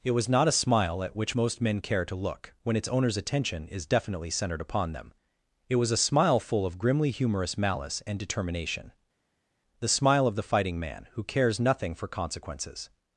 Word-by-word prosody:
It 125 - +1
was 120 0 +1
not 130 +5 +5
a 155 - +5
smile 95 -7 +3
at 90 - -7
which 110 +4 -2
most 115 0 0
men 105 -4 0
care 95 -5 -1
to 95 - -7
look 95 -2 -7
when 115 -2 +1
its 110 - -3
owner's 125 -4 +1
attention 100 - -2
is 95 -4 -8
definitely 85 -5 -1
centered 85 -2 -2
upon 85 -1 -3
them; 65 - -13 0.6
it 125 - +1
was 120 -1 +3
a 115 - +3
smile 140 -5 +5
full 105 -2 -1
of 90 0 -6
grimly 140 +7 +2
humorous 105 -9 -1
malice 100 -2 -2
and 105 -1 -4
determination; 85 -5 -4 0.9
the 115 - -3
smile 135 +1 +6
of 115 - +1
the 110 - -2
fighting 95 -5 0
man 80 -6 -9
who 110 - -6
cares 115 0 +1
nothing 120 -9 +1
for - - -8
consequences. - - -7
105 Hz, 195 wpm, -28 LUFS, 95-120 Hz, 0.9 s, smile